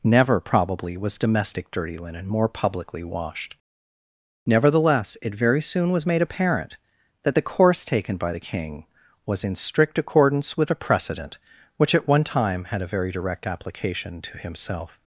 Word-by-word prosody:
Never 125 +2 +5
probably 90 -4 -1
was 100 +1 -2
domestic 105 -5 +1
dirty 85 -2 -6
linen 85 +2 -12
more 110 +2 0
publicly 90 -6 -5
washed. 85 -2 -8 0.9
Nevertheless, 145 +1 +4
it 115 -3 -6
very 120 +7 +2
soon 175 +2 0
was 175 -2 -1
made 170 -1 +2
apparent 180 - -2 0.5
that - - -1
the - - +3
course 180 -2 +4
taken 105 -5 -1
by 85 -1 -4
the 85 -1 -7
King 80 -4 -9 0.4
was 100 -2 -1
in 95 -2 -3
strict 155 - +2
accordance 145 -2 +3
with 155 -1 +1
a - - +1
precedent - - 0 0.4
which 150 +2 +3
at 165 - +2
one 145 +2 +5
time 100 -11 -1
had 95 +2 -5
a - - -6
very 95 -1 -3
direct 90 0 -6
application 85 -1 -6
to - - -11
himself. - - -1
105 Hz, 160 wpm, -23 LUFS, 90-150 Hz, 0.9 s, Never